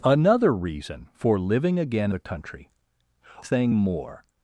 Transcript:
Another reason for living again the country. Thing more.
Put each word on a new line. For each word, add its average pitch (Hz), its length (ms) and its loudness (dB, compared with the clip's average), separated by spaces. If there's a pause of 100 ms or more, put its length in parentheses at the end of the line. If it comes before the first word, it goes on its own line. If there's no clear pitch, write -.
Another 175 480 4
reason 78 600 -6
for 110 260 2
living 131 380 0
again 113 340 -2
the 95 100 -4
country. - 500 -12 (680)
Thing 123 360 0
more. 92 520 -2 (180)